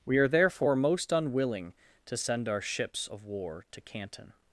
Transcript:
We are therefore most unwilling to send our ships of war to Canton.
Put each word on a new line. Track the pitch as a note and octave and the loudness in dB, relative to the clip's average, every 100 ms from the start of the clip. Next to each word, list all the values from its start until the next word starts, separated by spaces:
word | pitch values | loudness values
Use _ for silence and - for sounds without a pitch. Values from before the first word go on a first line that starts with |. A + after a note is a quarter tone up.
We | - C3+ | 2 4
are | C3+ | 6
therefore | D#3+ F#3 - C#3+ | 6 4 4 2
most | C3+ C#3+ F3+ - | 4 4 2 2
unwilling | E3 D3+ B2+ C3 G#2 F2 - _ _ | 0 2 0 0 -2 -8 -14 _ _
to | - A#2+ | -8 -6
send | - A#2+ A2+ | -2 -2 0
our | G#2 | -2
ships | - - A#2+ - - | -2 -4 -4 -6 -10
of | G2+ | -12
war | G#2 G2+ F2+ E2 - | -8 -6 -6 -8 -12
to | - | -20
Canton. | - A2 G2 - - - _ | -12 -10 -10 -14 -18 -20 _